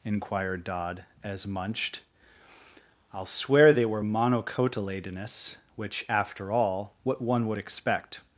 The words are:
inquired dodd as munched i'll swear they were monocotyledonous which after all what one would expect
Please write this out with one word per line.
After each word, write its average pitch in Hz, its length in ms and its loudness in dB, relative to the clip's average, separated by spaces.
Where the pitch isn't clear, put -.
inquired 95 580 -2
dodd 90 400 -6
as 98 220 -6
munched 98 560 -6
i'll 95 120 -6
swear 147 480 8
they 117 120 4
were 107 180 -2
monocotyledonous 107 1500 -2
which 104 320 -8
after 101 440 0
all 104 400 0
what 131 160 -2
one 117 280 2
would 107 100 -2
expect - 640 -4